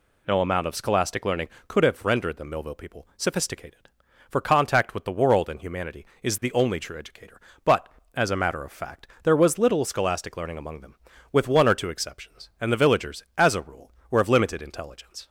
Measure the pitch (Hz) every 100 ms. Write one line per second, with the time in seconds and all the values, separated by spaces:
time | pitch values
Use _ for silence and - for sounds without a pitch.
0 | _ _ - 98 90 90 82 - - 101
1 | 90 - 104 87 82 - _ - 147 -
2 | 98 120 92 76 73 78 73 71 - 73
3 | _ _ - 180 - - 78 _ _ _
4 | _ _ _ 135 - 151 139 127 - -
5 | - 92 135 104 82 73 87 90 85 71
6 | - _ 123 107 123 123 127 87 - 80
7 | - - - - - - - 127 - _
8 | _ - 107 95 90 78 71 - 82 80
9 | - - 160 151 170 - 240 170 127 -
10 | 95 87 104 - 82 80 73 78 67 _
11 | _ - _ 139 123 143 131 101 92 78
12 | - - - _ - _ 113 117 147 104
13 | 71 - _ - 170 95 73 62 - _
14 | _ 117 101 123 110 85 73 - 76 67
15 | - - -